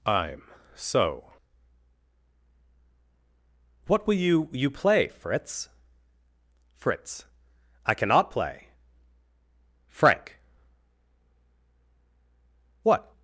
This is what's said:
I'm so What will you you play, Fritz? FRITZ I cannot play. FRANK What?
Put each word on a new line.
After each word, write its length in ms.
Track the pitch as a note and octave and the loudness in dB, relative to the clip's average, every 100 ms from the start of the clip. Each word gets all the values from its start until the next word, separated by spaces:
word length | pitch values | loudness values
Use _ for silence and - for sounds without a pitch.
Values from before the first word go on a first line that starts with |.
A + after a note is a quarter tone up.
I'm 360 | - G2+ D#2 C2+ - - - | 0 -2 -2 -10 -20 -20 -20
so 520 | - - C3 F2 B1+ - - _ _ _ _ _ _ _ _ _ _ _ _ _ _ _ _ _ _ _ _ _ _ _ _ | -16 -4 0 0 -4 -16 -20 _ _ _ _ _ _ _ _ _ _ _ _ _ _ _ _ _ _ _ _ _ _ _ _
What 220 | - G#3 G#3+ | -2 0 2
will 80 | |
you 340 | G3+ F3+ E3 D#3 | 0 2 2 0
you 200 | C#3 C#3 | -4 -4
play, 380 | - F#3+ G#3 - | 0 2 2 0
Fritz? 600 | - - - - - - _ _ _ _ _ _ _ _ _ _ | -6 -4 -4 -6 -14 -14 _ _ _ _ _ _ _ _ _ _
FRITZ 500 | _ B2+ F2 - - - _ _ _ _ _ | _ -6 -6 -10 -18 -20 _ _ _ _ _
I 80 | - | -6
cannot 380 | A2 G2+ C#3 G3 | -2 2 2 2
play. 380 | - D#2 C#2 - _ _ _ _ _ _ _ _ _ _ _ _ | -4 -6 -8 -20 _ _ _ _ _ _ _ _ _ _ _ _
FRANK 500 | - C#3+ - - - _ _ _ _ _ _ _ _ _ _ _ _ _ _ _ _ _ _ _ _ _ _ _ _ | 2 4 4 -6 -20 _ _ _ _ _ _ _ _ _ _ _ _ _ _ _ _ _ _ _ _ _ _ _ _
What? 300 | A3 - - _ | 0 0 -2 _